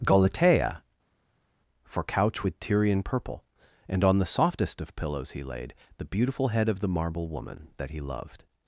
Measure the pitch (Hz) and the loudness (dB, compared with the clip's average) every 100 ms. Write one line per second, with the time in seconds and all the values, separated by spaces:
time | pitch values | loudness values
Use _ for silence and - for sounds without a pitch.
0 | - 98 95 - 180 117 57 - _ _ | 4 6 4 4 4 4 2 -4 _ _
1 | _ _ _ _ _ _ _ _ _ - | _ _ _ _ _ _ _ _ _ -6
2 | - - 107 - 98 - - 104 104 98 | -2 2 2 0 -4 -4 0 2 4 2
3 | - 127 - - _ _ _ _ - 95 | 0 -4 -4 -12 _ _ _ _ -4 2
4 | 95 98 92 - 170 - 90 - 78 - | 4 4 2 2 0 2 -4 -4 -10 -6
5 | 78 71 67 71 67 62 62 - _ - | -4 -4 -6 -10 -8 -8 -10 -14 _ -12
6 | 78 101 123 - 135 110 110 95 98 85 | -6 0 0 0 0 2 0 0 0 0
7 | 82 82 85 76 57 50 76 - 69 76 | -2 -4 -6 -6 -8 -14 -18 -10 -8 -6
8 | 69 60 - - _ _ | -6 -8 -10 -18 _ _